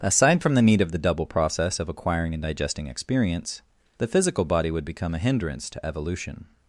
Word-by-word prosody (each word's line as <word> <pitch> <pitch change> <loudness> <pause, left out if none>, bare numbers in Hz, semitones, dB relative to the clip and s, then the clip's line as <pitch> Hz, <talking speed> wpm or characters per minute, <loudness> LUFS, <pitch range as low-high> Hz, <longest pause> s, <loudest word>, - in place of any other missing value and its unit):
Aside 135 - +6
from 160 -4 +2
the 125 - +6
need 110 -2 +7
of 90 -5 +1
the 90 - -2
double 80 - 0
process 80 -1 0
of - - -4
acquiring 85 -2 -3
and 80 - -6
digesting 75 -1 -4
experience 85 - -2 0.4
the 120 - -2
physical 180 - +2
body 80 0 +1
would 80 -2 -4
become 85 +1 -6
a - - -4
hindrance 100 - -2
to - - -11
evolution. 85 +4 -7
85 Hz, 195 wpm, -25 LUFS, 80-115 Hz, 0.4 s, need